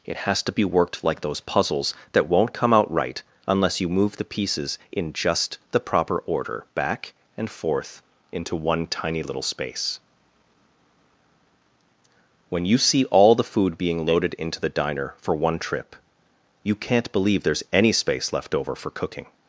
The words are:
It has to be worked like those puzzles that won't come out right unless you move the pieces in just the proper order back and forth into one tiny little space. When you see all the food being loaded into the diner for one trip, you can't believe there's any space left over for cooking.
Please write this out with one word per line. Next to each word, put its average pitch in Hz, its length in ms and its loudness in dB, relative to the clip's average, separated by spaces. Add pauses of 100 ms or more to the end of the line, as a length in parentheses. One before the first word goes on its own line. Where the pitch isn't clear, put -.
It - 120 -8
has - 260 -2
to - 80 -2
be 104 140 2
worked 87 380 2
like 80 180 0
those 73 200 -6
puzzles - 520 0 (200)
that 80 160 4
won't 98 240 4
come 117 200 2
out 107 180 4
right 67 300 -4 (260)
unless 95 320 2
you 90 100 0
move 95 280 0
the 104 80 -6
pieces 87 520 -6 (140)
in 80 220 -4
just - 440 -2 (140)
the 120 80 2
proper - 460 0
order 64 400 -4 (100)
back 76 380 -4 (240)
and 110 120 -6
forth - 520 -6 (300)
into 87 240 -6
one 80 320 -2
tiny 80 360 -4
little 67 180 -6
space. - 580 -8 (2500)
When 87 160 -2
you 107 120 4
see 131 280 2
all 104 300 8
the 117 100 0
food 95 320 2
being 85 280 0
loaded 82 320 2
into 80 220 -6
the 80 100 -2
diner 73 500 -4
for 87 160 0
one 80 220 0
trip, - 380 -6 (680)
you 104 120 0
can't 120 360 -2
believe 95 320 2
there's 76 280 0
any 104 200 6
space - 400 -2
left 71 220 -4
over 65 220 -2
for - 140 -10
cooking. - 360 -8 (240)